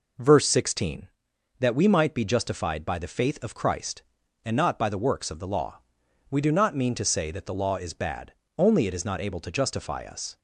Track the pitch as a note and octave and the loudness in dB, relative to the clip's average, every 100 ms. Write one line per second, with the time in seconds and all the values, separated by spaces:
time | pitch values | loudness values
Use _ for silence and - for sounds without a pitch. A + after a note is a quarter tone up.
0 | _ - B2+ D3 - - - - E2 C2+ | _ 0 8 8 8 0 0 -4 -4 -6
1 | - _ _ _ _ _ B2 A#2+ G#3 F3+ | -14 _ _ _ _ _ 0 4 6 6
2 | D#3 - G#2 A#2 - G2+ F2+ D#2 E2+ F2+ | 2 0 0 0 0 -4 -2 -2 -4 -4
3 | E2+ - B2+ - A#2 - - E2 - - | -4 -2 -2 -2 -10 -4 -2 -2 -6 -12
4 | _ _ _ _ A#2 A2+ E3 - A2 G2+ | _ _ _ _ -4 0 0 0 -2 0
5 | B2 - - D#2+ F#2 G2 A#1 - _ _ | -2 -2 -6 -8 -4 -4 -4 -10 _ _
6 | _ _ _ C#3 D3 E3 G#3+ D3 B2 A2+ | _ _ _ 0 2 2 2 2 -2 0
7 | - G2+ D#2+ F2 - F#2+ G2 F#2 F2 - | -2 -2 -4 -6 -8 -4 -2 -2 -6 -6
8 | F2 B1 - _ _ - G3 G#3 G2 F2 | -6 -6 -12 _ _ 2 4 4 2 -2
9 | F#2+ F#2+ G2 F2 F2+ - - - - C2+ | -4 -4 -4 -6 -6 -2 -2 -4 -6 -8
10 | G#1 - - - | -8 -12 -12 -12